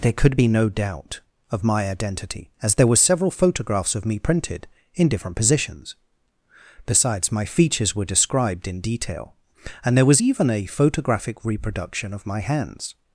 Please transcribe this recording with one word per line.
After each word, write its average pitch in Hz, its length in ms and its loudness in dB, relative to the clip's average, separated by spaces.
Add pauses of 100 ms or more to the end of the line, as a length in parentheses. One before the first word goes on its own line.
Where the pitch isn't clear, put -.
There 117 120 2
could 135 260 4
be 127 100 4
no 110 220 2
doubt 98 520 -6 (300)
of 98 140 -4
my 107 260 0
identity 95 600 -8 (120)
as 110 140 0
there 131 100 6
were 120 220 4
several 180 240 0
photographs 113 640 0
of 98 80 -6
me 107 160 -2
printed 156 480 -2 (260)
in 170 140 4
different 92 280 -2
positions. 113 600 -2 (920)
Besides 110 460 0
my 107 120 -2
features 120 520 2
were 101 80 -2
described 98 640 -2
in 92 120 -8
detail, 98 540 -6 (500)
and 123 120 4
there 131 100 6
was 143 160 6
even 233 300 2
a 104 160 -2
photographic 131 800 -2
reproduction 104 680 -6
of 104 140 -10
my 104 140 -4
hands. 98 560 -6 (180)